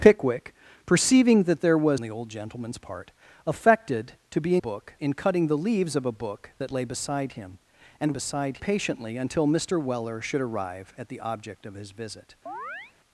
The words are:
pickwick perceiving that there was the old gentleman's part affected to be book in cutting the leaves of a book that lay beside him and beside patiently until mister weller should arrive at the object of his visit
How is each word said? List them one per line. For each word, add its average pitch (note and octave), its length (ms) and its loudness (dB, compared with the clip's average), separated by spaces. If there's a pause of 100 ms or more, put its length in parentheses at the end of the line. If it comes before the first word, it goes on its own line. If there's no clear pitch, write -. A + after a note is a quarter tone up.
pickwick C#3 540 6 (320)
perceiving A#3 560 6
that E3+ 180 2
there E3 160 4
was D3+ 240 2
the A2+ 80 -8
old A2 220 -10
gentleman's A2+ 480 -10
part F#2 320 -14 (360)
affected C#3+ 680 2 (180)
to E3 100 0
be F3 160 2
book G#2+ 440 -4
in C#3+ 100 0
cutting F3+ 360 2
the D3+ 100 2
leaves F3+ 400 0
of C3 80 -2
a B2 80 0
book G#2+ 440 -10
that C3+ 140 -8
lay B2+ 140 -4
beside C3+ 480 -6
him F#2+ 260 -14 (400)
and D3+ 160 -2
beside C#3+ 500 -4
patiently C3 560 -4
until C3 300 0
mister E3 320 0
weller A#2 420 -4
should C3+ 220 -2
arrive F#2+ 560 -6
at A#2+ 100 -12
the B2+ 100 -12
object G#2+ 460 -8
of G#2 80 -14
his G2+ 200 -14
visit G#2 420 -14 (800)